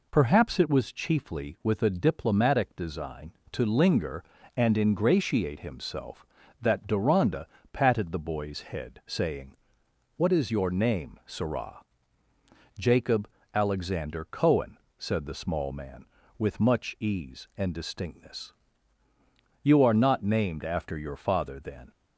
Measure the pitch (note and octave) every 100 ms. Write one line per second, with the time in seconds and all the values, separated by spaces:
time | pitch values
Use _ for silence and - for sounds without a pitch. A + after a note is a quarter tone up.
0 | _ D3+ A#2+ G3 A#3 - D3+ C#3 A#2 -
1 | - D#3 - D2+ C#2+ - A2 A2 A2 F2+
2 | C#3+ - A#2 G2+ B2 C3+ G2 - E2+ D2+
3 | C#2+ C2+ D#2+ _ _ - A2 A#2 F#3 C#3
4 | D2 C2+ _ _ - - A#2 G#2+ G#2+ G2
5 | A2 G3 - B2+ D#2 D2+ D#2+ C2 - -
6 | A#1+ - _ _ - _ A#2 G2+ G2 G#2
7 | A2+ F#3 C3 C#2 - _ _ - C3+ A2+
8 | F2 E2+ D#2 D#2 D2 D2 - F2+ B1 -
9 | - - F2 C#2+ C2+ _ _ _ _ _
10 | _ - F3 F3 A#2+ A2 F#2 F2+ A#2 G2
11 | C2+ - - - E2 C#2 G#1+ - _ _
12 | _ _ _ _ _ - _ - A2 B2
13 | - A2+ G#2 _ _ G#2+ G#2 G2 F2 F2+
14 | D2+ - D#2+ - E3 B2+ A#1+ - _ _
15 | - F2+ C#2 - - D#2+ C#2 C#2 C2+ B1
16 | - _ _ _ G#2+ - A#2 A#2+ - -
17 | G#2+ F#2+ C#2 B1 - - F#2+ E2 - -
18 | F2 - - - - _ _ _ _ _
19 | _ _ _ _ _ _ C#3 D3 B2+ A2
20 | C3 C3 G2+ A2 G2+ D#2 D#2+ E2+ - D#2+
21 | D2+ C#2+ - F#2 E2 C#2 - - - _
22 | _